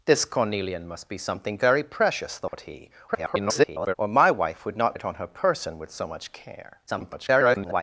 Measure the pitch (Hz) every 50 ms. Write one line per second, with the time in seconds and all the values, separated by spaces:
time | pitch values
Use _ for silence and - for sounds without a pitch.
0 | _ - 151 - - - - 135 117 104 104 101 95 95 90 85 85 85 85 -
1 | - _ 104 90 - - 95 95 - 107 104 95 131 123 131 143 147 - - -
2 | 226 190 - - - - - - - - - - - - 76 - - _ _ -
3 | - - - - - - - 208 202 - - 127 147 - 78 - - 95 92 -
4 | 107 104 107 139 160 185 151 101 85 80 82 - - 110 98 110 117 120 - -
5 | - 92 85 - 90 - _ - - 190 160 - - - 80 80 78 - - -
6 | - 80 80 - - - - - - - - - - - - _ _ - 107 98
7 | 107 - - - - - 131 135 135 120 104 101 98 90 87 90